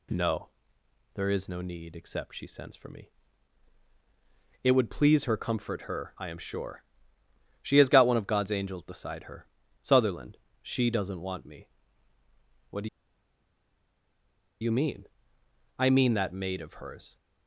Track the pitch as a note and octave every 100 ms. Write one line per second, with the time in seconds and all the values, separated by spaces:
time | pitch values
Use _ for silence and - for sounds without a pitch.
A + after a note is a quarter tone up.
0 | - F2 F2 D#2 - _ _ _ _ _
1 | _ - G2 G2+ F2+ F2+ F2+ F2 E2 E2
2 | - E2 D2+ - E2 - D#2 - - -
3 | - _ _ _ _ _ _ _ _ _
4 | _ _ _ _ _ _ C3 C3 A#2+ -
5 | D3 D3+ - A2 - A2 - F#2 - E2+
6 | - - F#2 E2+ - F#2+ B1 - _ _
7 | - _ _ _ _ _ - D3 C3+ C#3
8 | B2 A#2+ G#2 G#2 G2 G2+ F#2+ F#2 - F2+
9 | D#2 D#2+ - E2+ - _ _ _ - C3
10 | A2 E2+ B1+ - _ _ - - A#2+ A2
11 | F#2+ F2+ F#2 F2+ C2 D2+ - _ _ _
12 | _ _ _ _ _ _ _ G#2 G#2+ _
13 | _ _ _ _ _ _ _ _ _ _
14 | _ _ _ _ _ _ A2+ A2+ D#3 -
15 | G#2 _ _ _ _ _ _ - C3 C3
16 | B2+ G#2+ F#2 F#2+ F#2+ F#2 D#2+ - C2+ C#2
17 | - - _ _